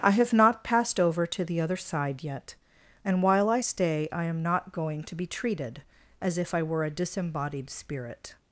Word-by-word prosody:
I 200 - +8
have 240 +3 +4
not 225 0 +7
passed 235 -2 +2
over 170 -1 +3
to 180 +1 -3
the 170 -1 -2
other 180 +3 -1
side 145 -6 -4
yet, 140 -3 -9 0.5
and 185 -2 +2
while 195 +2 +5
I 235 +2 +3
stay 165 -10 0
I 170 - -2
am 165 -1 -3
not 180 +2 0
going 155 -4 -4
to 170 - -11
be 180 +1 -4
treated 150 - -4 0.4
as 180 -2 -1
if 175 0 -3
I 170 - +2
were 160 0 -1
a 155 - -2
disembodied 150 -5 -4
spirit. 130 -3 -10
170 Hz, 195 wpm, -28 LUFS, 155-190 Hz, 0.5 s, I